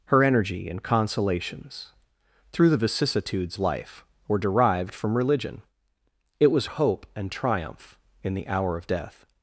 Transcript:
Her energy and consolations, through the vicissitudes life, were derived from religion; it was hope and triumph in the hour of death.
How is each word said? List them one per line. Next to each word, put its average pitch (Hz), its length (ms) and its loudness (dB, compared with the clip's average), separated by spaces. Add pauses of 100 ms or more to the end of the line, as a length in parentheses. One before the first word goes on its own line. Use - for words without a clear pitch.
Her 135 180 4
energy 98 460 2
and 90 140 -6
consolations, 104 1080 -2 (580)
through 170 180 4
the 151 80 4
vicissitudes 104 800 -2
life, 87 460 -4 (240)
were 107 100 2
derived 98 560 2
from 110 220 -2
religion; 127 460 -2 (760)
it 151 80 6
was 139 200 4
hope 123 500 -2
and 98 160 -6
triumph 90 640 -4 (240)
in 95 140 -4
the 95 140 -6
hour 95 280 -2
of 85 120 -10
death. - 400 -8 (160)